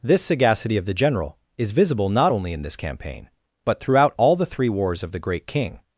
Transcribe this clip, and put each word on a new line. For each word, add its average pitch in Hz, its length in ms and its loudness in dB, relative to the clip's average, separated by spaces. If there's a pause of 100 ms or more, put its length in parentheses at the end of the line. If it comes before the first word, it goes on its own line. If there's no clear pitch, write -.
This 175 200 4
sagacity 113 540 2
of 92 100 -4
the 98 80 -4
General 101 420 -2 (220)
is 107 140 -4
visible 127 360 2
not 131 240 2
only 92 220 -2
in 73 100 -6
this 73 140 -6
campaign, 69 520 -10 (360)
but - 160 -2
throughout 135 360 4
all 147 200 4
the 180 80 -2
three 127 240 -2
Wars 95 340 -2
of 87 80 -8
the 90 80 -8
Great 87 260 -4
King! - 360 -6 (160)